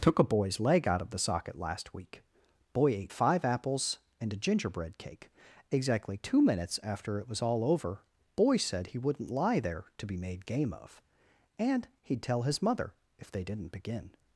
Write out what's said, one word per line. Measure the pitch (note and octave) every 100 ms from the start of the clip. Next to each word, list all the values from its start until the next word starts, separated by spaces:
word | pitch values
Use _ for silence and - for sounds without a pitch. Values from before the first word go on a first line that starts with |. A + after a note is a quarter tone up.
'Took | - A3+
a |
boy's | C3+ G#2+ G2 -
leg | A2+ F3 G#2+
out | F2+
of | F#2+
the | G2
socket | - E2+ - D2+
last | E2+ E2 -
week | - F#2 - _ _ _ _ _
boy | A#2+ C#3+
ate | G2+ F#2
five | - B2 F3
apples | C3 B2 C#3 C3+ - - _ _
and | A2+
a | G2+
gingerbread | F#3 G#3+ G2 F2+ E2 -
cake | - - - _ - - _
exactly | C#3 C3 A2 - G2
two | - C4+
minutes | D4 F#2+ F2 -
after | G#2+ G2 - G#2
it | A#2
was | G#2+
all | A#2 A#2
over, | A#2 E3+ F2 G2+ _ _ _
boy | - B3 B3+
said | - F#2 F#2
he | B2
wouldn't | C3+ D3 A2
lie | B2+ F#3+ G#3+
there | F#2 E2 - -
to | G#2
be | F#2
made | F2+ F#2
game | - C3 C#3
of, | - - - _ _ _ _ _ -
and | A#3+ C4 - _
he'd | - A#2+
tell | - A#2+
his | B2+ D3
mother | G3+ B3 - _ _ _
if | -
they | G2
didn't | F2+ G#2+ E2+
begin. | F#2+ G#2 G#2+ F2+ _ _